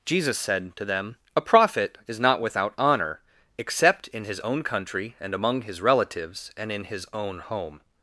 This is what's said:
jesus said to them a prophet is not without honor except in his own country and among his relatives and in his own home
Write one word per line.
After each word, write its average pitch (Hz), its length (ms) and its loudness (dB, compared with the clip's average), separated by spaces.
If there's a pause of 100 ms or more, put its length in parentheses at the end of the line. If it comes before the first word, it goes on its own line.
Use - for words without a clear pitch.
jesus 151 320 0
said 92 380 -2
to 104 100 -8
them 101 320 -4 (180)
a 156 60 4
prophet 214 560 4 (100)
is 110 120 -8
not 127 220 4
without 107 360 0
honor 117 440 2 (360)
except - 500 2
in 110 180 -8
his 101 140 -6
own 139 240 -2
country 101 560 -4
and 98 140 -6
among 117 300 0
his 95 180 -10
relatives 95 760 2
and 107 160 -8
in 101 140 -6
his 95 280 -8
own 101 260 -4
home 82 420 -8 (220)